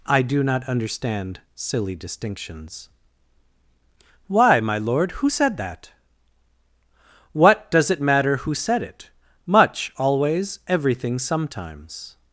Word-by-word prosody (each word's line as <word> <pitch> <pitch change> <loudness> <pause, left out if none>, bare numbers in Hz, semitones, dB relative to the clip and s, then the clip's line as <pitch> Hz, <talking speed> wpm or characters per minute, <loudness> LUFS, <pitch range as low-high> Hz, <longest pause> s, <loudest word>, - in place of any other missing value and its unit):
"I 140 -2 +4
do 140 +3 -1
not 130 -1 -2
understand 110 -5 -5
silly 95 -2 -4
distinctions." 85 -3 -11 1.4
"Why, 225 - +5
my 110 -1 -2
lord, 130 - -1
who 280 - +3
said 280 - +1
that?" 90 -4 -10 1.4
"What 185 +7 +5
does 165 +2 +3
it 175 -6 -1
matter 140 0 +2
who 150 +3 -5
said 230 - -1
it?" - - -13 0.3
"Much - - +4
always; 150 +9 -1
everything 125 -7 -1
sometimes." 95 - -7
135 Hz, 110 wpm, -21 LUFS, 110-165 Hz, 1.4 s, Why